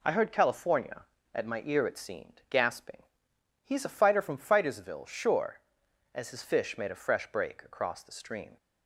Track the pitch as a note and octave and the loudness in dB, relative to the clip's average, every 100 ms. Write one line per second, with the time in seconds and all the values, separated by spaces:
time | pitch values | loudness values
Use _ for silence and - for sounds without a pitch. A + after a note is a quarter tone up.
0 | C#3 F3+ A3 - D#3+ - F3 D3 G#2 - | 0 2 0 4 4 4 2 2 0 -12
1 | - _ _ - A2 A2+ - D3 A#2+ - | -18 _ _ -6 -4 -6 0 2 2 -4
2 | - E2+ - _ _ C3 A#2+ - - - | -12 -12 -14 _ _ 2 2 0 -18 -20
3 | _ _ _ _ _ _ _ C4+ - - | _ _ _ _ _ _ _ -6 -6 4
4 | G#3 G3+ F#3 C#3 - G#3 D#3+ A2 F2+ D2 | 4 4 -2 -10 2 4 4 -4 -10 -12
5 | - - A#3+ C3 - - _ _ _ _ | -10 -4 0 2 0 -10 _ _ _ _
6 | _ B2+ A#2+ B2 - D3+ G2 - G2+ F2+ | _ -10 -10 -12 0 0 0 -6 -6 -6
7 | - A2 - G#2+ E2 - - - F#2 E2 | -2 -2 0 -4 -4 -6 -20 -6 -6 -6
8 | - - - G#2+ E2 - _ _ | -14 -16 -10 -10 -12 -20 _ _